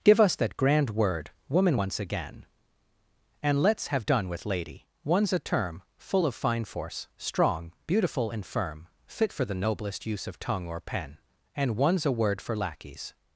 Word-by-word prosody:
Give 210 +1 +10
us 205 -5 +7
that 115 - -1
grand 140 0 +4
word 100 -7 0 0.2
"woman" 175 -1 +4
once 100 -4 0
again, 105 -4 -6 1.0
And 145 -1 +3
let's 215 +6 +3
have 135 -6 -1
done 120 -10 +3
with 85 +2 -6
"lady": 90 -5 -4 0.2
one's 185 +7 +3
a 180 - +2
term 90 -3 -2
Full 190 -2 +1
of 140 -7 0
fine 115 -3 0
force, - - -7
strong, 85 +1 0 0.2
beautiful, 165 - +1
and 110 -4 -5
firm, 80 -2 -4 0.2
Fit 220 -2 0
for 130 -5 -1
the 95 -2 -4
noblest 105 -2 -2
use 105 -5 -4
of - - -8
tongue 90 -3 -3
or 85 +1 -6
pen; 75 -8 -6 0.4
And 125 -6 0
one's 160 +4 +3
a 140 - +3
word 105 -4 0
for 115 - -3
lackeys. 80 -8 -6
110 Hz, 180 wpm, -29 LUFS, 95-145 Hz, 1.0 s, Give